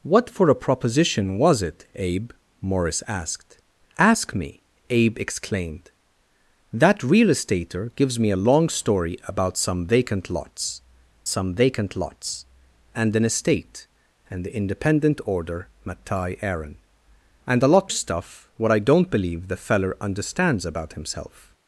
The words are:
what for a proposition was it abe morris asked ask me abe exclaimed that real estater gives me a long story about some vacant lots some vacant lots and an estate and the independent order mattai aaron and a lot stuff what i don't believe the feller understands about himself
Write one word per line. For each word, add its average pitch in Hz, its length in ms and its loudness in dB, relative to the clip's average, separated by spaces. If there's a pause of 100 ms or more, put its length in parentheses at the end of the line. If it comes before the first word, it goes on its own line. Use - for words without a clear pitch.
what 208 280 4
for 180 180 4
a 131 60 8
proposition 117 800 0
was 135 240 4
it 80 240 -6 (100)
abe 98 360 -2 (280)
morris 92 480 -2
asked - 540 -10 (380)
ask 220 340 2
me 82 300 -8 (260)
abe 117 300 2
exclaimed 85 720 -8 (840)
that 165 300 4
real 196 260 6
estater 98 680 -2
gives 131 220 0
me 110 140 2
a 95 140 0
long 147 220 4
story 92 600 -2
about 95 320 -2
some 90 260 -2
vacant 110 460 0
lots - 500 -8 (480)
some 95 240 -2
vacant 113 440 0
lots - 480 -8 (520)
and 110 180 0
an 113 100 4
estate - 600 -2 (420)
and 90 160 -8
the - 100 -10
independent 147 720 0
order 85 440 -4 (180)
mattai 92 560 -6
aaron 80 360 -6 (680)
and 123 160 2
a 135 80 4
lot 190 220 4
stuff - 680 -8
what 113 160 0
i 107 80 4
don't 170 300 4
believe 90 360 -2
the 92 100 -6
feller 95 440 0
understands 104 680 -2
about 80 280 -8
himself - 600 -12 (120)